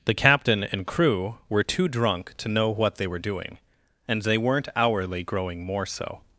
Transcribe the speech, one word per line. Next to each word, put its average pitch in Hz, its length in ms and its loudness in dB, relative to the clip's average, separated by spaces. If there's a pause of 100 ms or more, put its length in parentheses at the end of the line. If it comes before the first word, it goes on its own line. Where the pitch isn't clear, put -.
The 110 100 2
captain 127 480 4
and 98 240 -6
crew 113 500 0 (100)
were 104 160 2
too - 240 0
drunk 117 500 -2
to - 120 -6
know 110 220 2
what 107 240 0
they 98 100 -4
were 90 140 -4
doing, 98 400 -6 (500)
and 110 140 0
they 110 160 2
weren't 131 380 0
hourly 92 480 0
growing 90 400 -4
more 95 220 -2
so. - 360 -8 (160)